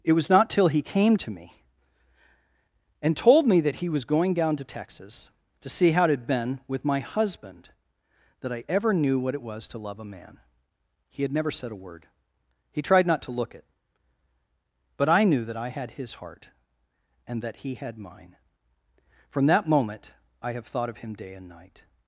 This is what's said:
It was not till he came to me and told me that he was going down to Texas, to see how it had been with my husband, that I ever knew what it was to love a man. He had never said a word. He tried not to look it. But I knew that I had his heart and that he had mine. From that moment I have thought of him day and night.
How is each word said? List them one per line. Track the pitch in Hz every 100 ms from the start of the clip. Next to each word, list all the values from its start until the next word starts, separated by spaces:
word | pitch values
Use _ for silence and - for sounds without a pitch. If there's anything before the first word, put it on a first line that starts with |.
It | -
was | 160 147
not | 190 220
till | - 180
he | 147
came | - 196 214 220
to | -
me | 92 85 _ _ _ _ _ _ _ _ _ _ _ _ _ _ _
and | 151
told | 156 233 294 277
me | 180
that | 147 131
he | 175
was | 151
going | 120 151 185
down | 175 160 147
to |
Texas, | 135 - 95 - 101 - - _ _ _
to | 131
see | - 175
how | 160
it | 170
had | 139
been | 120 127 117 135 -
with | 135
my | 143 139
husband, | - 208 214 - 98 87 - _ _ _ _ _ _ _
that | 127
I | 120 -
ever | 185 220
knew | 185 139 131
what | 127
it | 139
was | 120 107 -
to | 117
love | 104 101
a |
man. | 104 95 87 90 _ _ _ _ _ _ _
He | -
had | 135
never | 147 156
said | - 120
a | 101
word. | 92 82 _ _ _ _ _ _ _
He | -
tried | 143 190 175
not | 160
to | -
look | 123 117
it. | 80 _ _ _ _ _ _ _ _ _ _ _ _ _ _
But | 143
I | 180
knew | 214 135
that | 113 113
I | 120
had | 139 123
his | - 127
heart | - 87 - - _ _ _ _ _ _ _ -
and | 120
that | 117 -
he | 139
had | 123 131 113
mine. | 95 85 87 87 _ _ _ _ _ _ _ _ _
From | 143 139
that | 190 156
moment | 151 110 107 - _ _ _
I | 123
have | 120 113
thought | 127 120
of | 110
him | 113
day | 104 98
and | 95 92
night. | 85 95 - _ _